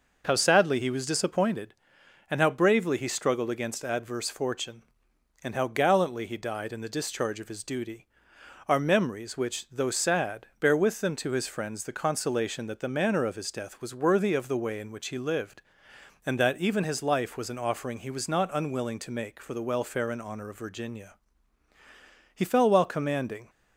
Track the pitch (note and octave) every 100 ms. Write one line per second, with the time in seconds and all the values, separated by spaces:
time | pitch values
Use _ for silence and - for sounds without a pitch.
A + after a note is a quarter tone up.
0 | _ _ - C3+ - F3+ E3+ B2+ B2+ C3
1 | C3 D3+ - - G#3 D3 G#2+ _ _ _
2 | _ _ _ D3 D#3 C#3+ F3+ A3 F3 C3
3 | C3 - C#3 B2 A#2 A#2+ A#2 A2+ C3 A#2+
4 | A2+ A#2+ - - C3 A#2+ - A#2 _ _
5 | _ _ _ _ C3 B2 B2+ A2+ D3+ F#3+
6 | E3 A#2 G#2 A2+ A#2 G#2+ G#2+ A2+ A2+ D3
7 | - - A#2 G#2+ A2 G#2+ - B2+ A2+ A2+
8 | _ _ _ - - - - C#3 D3 G#3
9 | D#3 G#2 A#2 - A#2+ - - B2 C3 -
10 | - F3 A#2 A2 - _ D3 D3+ G#3 G#3+
11 | F#3+ D3+ C#3+ B2+ B2 - G#2+ G#2+ - -
12 | D#3 D3+ D3 A#2+ A2 - A2+ G#2+ C3 C3+
13 | G3+ G3 A2+ G#2+ G2 - G2 - A#2+ B2
14 | D#3 F#3+ G#3 D3 B2+ C3 A#2 G#2+ G#2+ G#2+
15 | - C3 C3 D#3+ G#2 - _ _ - -
16 | - _ - B2+ B2+ C#3 F#3 G#3 D#3+ C#3
17 | C#3+ C#3+ B2 - A2+ B2 A#2+ A#2 C3 A2+
18 | C3 C3 B2 D#3+ F#3 D3+ D#3 B2+ A#2+ A2+
19 | - A#2+ G#2+ - - A#2 A#2 B2 A#2+ B2+
20 | A#2 A#2 A2 G#2+ G#2 G2+ A2 G2+ A#2 A2+
21 | G2 _ _ _ _ _ _ _ - -
22 | - _ _ - F3+ B3 A#3+ F#3+ E3+ D#3
23 | C#3+ C#3+ B2 G#2+ A#2 _ _